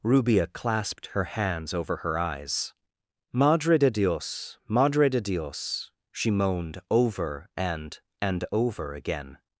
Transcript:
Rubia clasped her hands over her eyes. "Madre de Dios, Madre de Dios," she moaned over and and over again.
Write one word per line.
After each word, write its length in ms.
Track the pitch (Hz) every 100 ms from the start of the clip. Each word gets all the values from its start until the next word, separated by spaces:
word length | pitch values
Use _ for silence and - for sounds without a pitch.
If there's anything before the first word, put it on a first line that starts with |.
Rubia 440 | 113 135 120 104 85
clasped 600 | - 120 110 101 - -
her 280 | 101 90
hands 400 | - 98 82 78
over 220 | 90 80 85
her 200 | 85 80
eyes. 560 | 85 71 73 - - _ _ _ _ _ _
"Madre 460 | 120 143 160 156 160
de 140 | 135
Dios, 680 | 107 98 80 - - - - -
Madre 420 | 110 143 143 143
de 120 | 127
Dios," 720 | 101 90 73 - - - - _ _
she 200 | - 113
moaned 500 | 101 98 90 82 87 _
over 580 | 113 123 98 80 71 -
and 440 | - 92 80 76 - _ _
and 240 | 101 90 90
over 440 | 107 120 - 73
again. 420 | 71 78 78 67 69 _ _